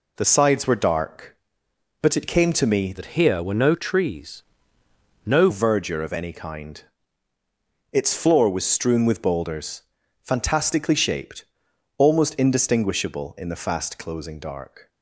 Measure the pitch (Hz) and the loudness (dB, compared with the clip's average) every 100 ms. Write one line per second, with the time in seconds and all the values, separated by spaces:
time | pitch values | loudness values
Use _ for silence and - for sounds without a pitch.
0 | _ - - - 143 135 - 117 92 80 | _ -4 2 4 4 2 2 2 2 0
1 | 80 - - _ _ _ _ _ _ _ | -4 -10 -20 _ _ _ _ _ _ _
2 | 151 151 - 175 170 156 123 104 95 95 | 0 0 -2 0 2 2 2 2 -2 -8
3 | - - 160 90 87 104 139 165 - 185 | -8 0 2 2 -2 2 2 0 -2 -2
4 | 170 78 69 - _ _ _ _ _ _ | -2 -6 -14 -20 _ _ _ _ _ _
5 | _ _ 104 143 190 98 113 107 87 80 | _ _ 0 4 4 4 2 2 0 -4
6 | 78 82 85 82 82 78 76 76 _ _ | -4 -6 -8 -10 -12 -12 -14 -18 _ _
7 | _ _ _ _ _ _ _ _ _ 139 | _ _ _ _ _ _ _ _ _ -2
8 | - - 160 156 110 92 - - 123 120 | -2 0 4 4 4 0 -2 -2 2 2
9 | 117 104 95 85 82 78 - - _ _ | 2 2 0 -2 -4 -8 -10 -16 _ _
10 | _ _ - 127 - 156 - 156 - 151 | _ _ -4 -2 0 0 0 -2 0 0
11 | - 71 65 - _ _ _ _ _ - | 0 -2 -8 -20 _ _ _ _ _ 2
12 | 147 160 147 - 131 127 - 117 98 95 | 4 4 0 2 2 2 0 0 0 -2
13 | 90 76 71 - 85 85 - 82 - - | -4 -6 -10 -10 -8 -6 -4 -4 -6 -10
14 | - 80 78 78 78 69 67 - - _ | -8 -8 -8 -10 -10 -12 -14 -20 -20 _